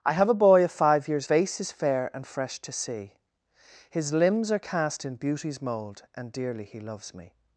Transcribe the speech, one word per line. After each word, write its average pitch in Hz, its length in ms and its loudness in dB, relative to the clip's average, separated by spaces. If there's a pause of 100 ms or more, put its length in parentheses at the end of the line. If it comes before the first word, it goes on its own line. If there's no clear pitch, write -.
I 143 100 0
have 196 160 4
a 214 120 2
boy 190 220 8
of 175 80 0
five 151 360 4
years 147 220 -4
face 170 360 2
is 190 120 -8
fair 131 420 -2
and 131 140 -12
fresh - 320 -8
to - 120 -14
see; 107 440 -10 (760)
His 151 240 -4
limbs 202 380 2
are 214 80 0
cast 156 440 -4
in 131 120 -8
beauty's 143 480 -6
mould, 110 400 -8 (100)
And 120 180 -12
dearly 120 340 -8
he 110 140 -16
loves 107 360 -12
me. 90 180 -18 (240)